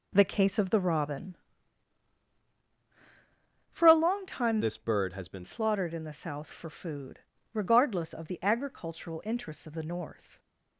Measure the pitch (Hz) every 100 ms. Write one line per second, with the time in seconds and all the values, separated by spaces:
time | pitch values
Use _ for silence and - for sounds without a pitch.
0 | _ 190 196 - 196 - 190 214 180 160
1 | 147 143 160 - _ _ _ _ _ _
2 | _ _ _ _ _ _ _ _ _ _
3 | - - _ _ _ _ _ - 339 320
4 | 330 403 370 - 233 220 113 - - 104
5 | 95 92 92 95 90 - 220 208 175 160
6 | 160 147 151 147 151 - 165 - 170 147
7 | 135 - _ _ _ 220 196 233 277 196
8 | 160 - 160 185 196 233 269 - 165 160
9 | - 160 214 240 - 156 156 156 156 175
10 | 143 - - - _ _ _